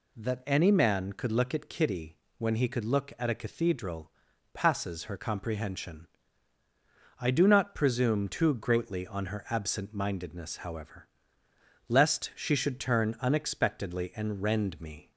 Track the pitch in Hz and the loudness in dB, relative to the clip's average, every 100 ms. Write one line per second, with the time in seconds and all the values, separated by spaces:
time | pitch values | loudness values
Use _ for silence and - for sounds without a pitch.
0 | _ 117 110 127 - 143 180 196 117 98 | _ -8 -4 -4 0 4 6 6 4 2
1 | 95 - 117 113 123 156 - - 151 90 | -2 -4 0 0 0 -2 -6 -2 0 0
2 | 78 _ _ _ 113 113 123 123 107 139 | -6 _ _ _ 0 0 0 0 0 0
3 | 139 - 117 117 107 - 170 139 95 82 | -2 -6 -4 -4 -6 -2 0 0 -4 -8
4 | 78 _ _ _ _ - 170 - - 82 | -10 _ _ _ _ 0 0 0 -6 -8
5 | - 98 - 104 117 104 107 92 - 80 | -8 -6 -4 -4 -2 -2 -4 -6 -10 -14
6 | 85 _ _ _ _ _ _ _ _ _ | -18 _ _ _ _ _ _ _ _ _
7 | - _ 127 131 196 208 - - 143 120 | -20 _ 0 6 6 6 4 0 0 4
8 | 123 104 101 - 165 127 - 117 117 95 | 2 2 -2 2 2 2 2 0 2 -6
9 | 90 98 98 104 - 117 101 - 98 104 | -4 -4 -4 -6 -4 -4 -2 -6 -6 -4
10 | 101 98 85 87 80 - 87 82 78 - | -2 -2 -6 -10 -10 -8 -8 -8 -10 -18
11 | - _ _ _ _ _ _ _ _ 120 | -20 _ _ _ _ _ _ _ _ 4
12 | 147 - - - - 143 147 127 - 117 | 4 0 -6 -10 -2 0 0 -4 0 2
13 | 110 117 127 151 151 - 110 - 92 90 | 2 0 0 0 -2 -2 -2 -2 -6 -4
14 | 90 - 107 101 104 110 101 76 80 76 | -4 -4 -4 -2 0 0 -2 -4 -12 -12
15 | - | -18